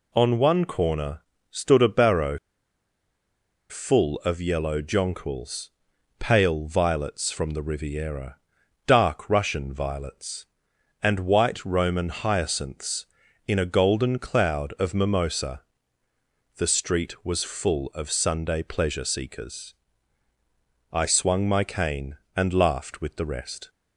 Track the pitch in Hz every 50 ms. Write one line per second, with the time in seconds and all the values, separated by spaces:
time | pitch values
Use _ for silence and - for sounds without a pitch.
0 | _ _ _ 113 120 120 120 113 131 151 170 180 170 - - - 87 80 80 76
1 | 73 71 71 - _ _ _ _ _ _ - - - - 139 127 123 110 - -
2 | 120 113 98 82 73 71 73 71 _ _ _ _ _ _ _ _ _ _ _ _
3 | _ _ _ _ _ _ _ _ _ _ _ _ _ _ - - - - 139 120
4 | 87 73 73 - - 90 87 85 90 87 85 80 78 78 78 76 76 76 104 101
5 | 92 92 87 - - 76 69 62 60 - - - - _ _ _ _ _ _ _
6 | _ _ _ _ - - 120 107 95 87 80 78 78 78 76 92 87 85 82 73
7 | 71 - _ - - - - - 82 78 76 76 73 76 78 73 78 73 73 76
8 | 78 78 73 67 67 67 - _ _ _ _ _ _ _ _ _ _ - 131 120
9 | 104 82 73 - - - 104 104 101 - - 78 69 67 67 69 69 69 71 71
10 | 69 67 _ _ - - - - - _ _ _ _ _ _ _ _ _ _ _
11 | - 104 104 95 90 90 101 104 117 123 - - - 95 90 90 90 90 87 90
12 | 87 85 - - - 107 104 92 80 - - - 71 67 67 _ - - - -
13 | - _ _ _ _ _ _ _ _ - 107 95 92 90 - 98 92 95 107 110
14 | 123 123 127 123 - - - 123 98 85 78 73 73 73 - - 95 87 - 98
15 | 98 101 101 92 87 80 - - - 67 65 69 _ _ _ _ _ _ _ _
16 | _ _ _ _ _ _ _ _ _ _ _ - 87 85 - - - - 90 87
17 | 85 - - _ _ 87 87 - - - - - - 101 82 71 69 - _ 78
18 | 76 - - - - 87 80 80 80 82 80 80 82 _ - - 82 76 - -
19 | - - - 71 65 64 - - 58 - - - - - _ _ _ _ _ _
20 | _ _ _ _ _ _ _ _ _ _ _ _ _ _ _ _ _ _ - 82
21 | 80 - - - - 95 90 95 101 101 98 98 101 - - - 87 78 73 69
22 | 69 67 69 _ _ _ _ 92 95 95 90 92 87 82 69 65 - - - -
23 | 80 76 _ - 85 73 69 62 - - - - - - _ _ _ _ _